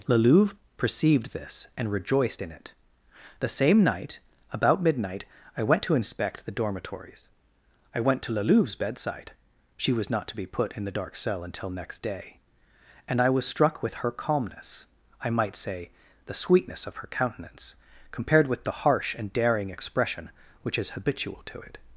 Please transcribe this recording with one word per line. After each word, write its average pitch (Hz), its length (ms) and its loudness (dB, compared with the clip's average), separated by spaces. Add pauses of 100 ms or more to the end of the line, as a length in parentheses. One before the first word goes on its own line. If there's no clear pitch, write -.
La 127 80 4
Louve 143 400 6 (220)
perceived 131 540 2
this, - 360 -10 (100)
and 110 140 -4
rejoiced 113 500 0
in 82 100 -8
it. - 200 -18 (680)
The 123 100 -2
same 190 340 6
night, 95 360 -2 (320)
about 139 300 2
midnight, 113 440 -2 (320)
I 117 60 -2
went 147 200 2
to 165 140 2
inspect - 500 0
the 104 60 -8
dormitories; 98 760 -6 (680)
I 123 40 0
went 127 220 0
to - 100 -6
La 107 100 0
Louve's 143 340 4
bedside - 560 -6 (440)
(she - 160 0
was 113 160 0
not 107 200 -4
to - 80 -12
be 98 100 -6
put - 320 -4
in 104 60 -4
the 98 100 -4
dark 92 220 -6
cell 98 260 -2
until 87 280 -8
next 90 300 -10
day) 98 380 -8 (720)
and 123 120 0
I 127 100 4
was 131 140 2
struck - 380 2
with 120 120 -4
her 120 180 -4
calmness, - 760 -4 (340)
I 120 100 -4
might 113 260 0
say 90 340 -4 (360)
the - 80 -8
sweetness - 520 4
of - 120 -10
her - 100 -14
countenance, - 680 -6 (380)
compared 156 340 4
with 127 160 -2
the - 240 -4
harsh 135 300 2
and 104 160 -6
daring 113 380 0
expression - 600 -4 (320)
which - 160 -4
is 104 120 -2
habitual - 560 -4
to - 160 -12
it. - 180 -18 (180)